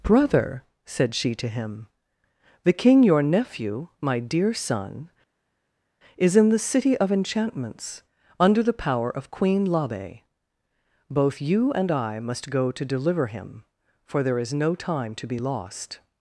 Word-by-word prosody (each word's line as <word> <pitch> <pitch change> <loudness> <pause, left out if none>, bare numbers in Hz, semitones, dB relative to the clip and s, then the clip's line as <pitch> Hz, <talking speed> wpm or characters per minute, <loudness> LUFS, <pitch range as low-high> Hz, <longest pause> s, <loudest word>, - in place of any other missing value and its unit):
"Brother," 215 - +3 0.2
said 125 -5 -1
she 120 +1 -1
to 120 - -6
him, 110 -2 -8 0.8
"the 180 - +5
king 255 +7 +7
your 160 -10 +6
nephew, 145 - -2
my 135 -5 -1
dear 165 - 0
son, 115 - -5 1.1
is 180 +2 +3
in 220 0 +8
the 225 +1 +4
City 255 +3 +2
of 195 0 +1
Enchantments, 195 - -4 0.4
under 210 +6 +6
the 235 0 +1
power 125 - -2
of 135 0 -9
Queen 195 0 +1
Labe. 140 - -3 0.9
Both 140 0 0
you 215 - +1
and 190 -7 -1
I 110 -8 -2
must 125 +3 -7
go 130 -2 0
to 145 - -7
deliver 140 +3 -1
him, 110 0 -14 0.4
for 145 - -2
there 130 -2 -1
is 120 +3 -4
no 155 +3 0
time 145 - -5
to - - -9
be 125 0 -5
lost." 130 +1 -7
145 Hz, 150 wpm, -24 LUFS, 120-195 Hz, 1.1 s, in